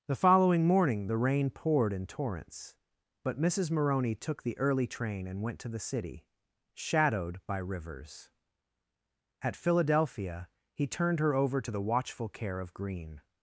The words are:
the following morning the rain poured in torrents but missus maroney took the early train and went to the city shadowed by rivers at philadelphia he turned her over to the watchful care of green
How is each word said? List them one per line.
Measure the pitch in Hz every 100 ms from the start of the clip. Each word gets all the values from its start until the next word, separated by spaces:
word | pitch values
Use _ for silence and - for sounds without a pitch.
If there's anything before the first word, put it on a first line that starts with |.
| -
the |
following | 139 185 190 185 170
morning | 165 190 170 107
the | 98 113
rain | 123 139 139
poured | - 160 151 110
in | 95 92
torrents | - 131 87 - - - _ _ _ _ _
but | 135 127
missus | 170 196 165
maroney | 160 147 135 123
took | 107 - 147
the | 123 -
early | 139 131 123
train | - 113 98 92
and | 95
went | 110 -
to | 120
the | 110
city | - 131 87 62 _ _ _ _ _
shadowed | - - 160 151 107 87 90
by | - 98
rivers | 92 92 80 67 78 - - _ _ _ _ _ _ _ _ _ _ _
at | 170
philadelphia | - 175 170 151 151 160 - 95 85 87 _ _
he | - 143
turned | - 170 165
her | 156
over | 135 135 135
to | 117
the | 104
watchful | 101 120 - - 113
care | - 107 92
of | 90
green | - 98 92 78 78 _ _